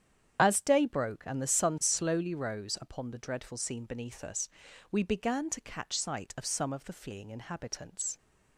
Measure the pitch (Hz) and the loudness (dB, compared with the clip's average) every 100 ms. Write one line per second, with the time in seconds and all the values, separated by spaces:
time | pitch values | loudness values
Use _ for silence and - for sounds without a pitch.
0 | _ _ _ - 196 196 - 285 285 143 | _ _ _ 6 6 6 6 6 6 2
1 | 113 104 - 135 131 - 170 156 - - | 0 -2 -4 -2 2 4 4 4 2 2
2 | 165 165 175 160 123 107 101 - - - | 2 2 0 -2 -2 -4 -4 -6 -6 -8
3 | 123 120 - 123 - 120 - 120 117 120 | -6 -8 -6 -6 -6 -6 -4 -4 -6 -6
4 | 120 - - - - - - - - 208 | -8 -8 -8 -6 -6 -10 -20 -20 0 2
5 | 190 208 233 262 311 254 - - - - | 4 2 2 0 -2 -6 -6 -8 -4 -2
6 | - 127 - - - - 139 135 - - | -2 -4 -6 -6 -4 0 0 -2 -8 -10
7 | - 101 104 113 - 170 120 - - - | -8 -8 -8 -10 -8 -8 -6 -8 -10 -6
8 | - - _ _ _ | -6 -6 _ _ _